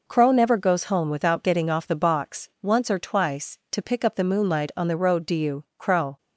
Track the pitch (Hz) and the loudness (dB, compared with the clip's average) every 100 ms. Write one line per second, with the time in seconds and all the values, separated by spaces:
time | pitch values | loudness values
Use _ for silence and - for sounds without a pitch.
0 | _ - 247 262 233 226 190 175 - 190 | _ 4 6 6 4 2 2 0 0 -2
1 | 156 147 175 170 - 170 165 160 - 151 | 0 0 0 0 0 0 0 -2 -2 0
2 | 170 156 - - - _ 196 226 233 190 | 2 0 -4 -12 -18 _ 0 0 0 -4
3 | - 202 165 143 - - _ - - 240 | -2 -2 -2 -4 -10 -16 _ -8 -4 -2
4 | 220 - 185 196 202 156 147 - 170 165 | -2 0 0 0 0 0 -2 -4 -2 0
5 | 185 175 160 165 151 143 - _ - 180 | 0 0 -2 -2 -2 -4 -12 _ 0 0
6 | 143 139 _ | 0 -8 _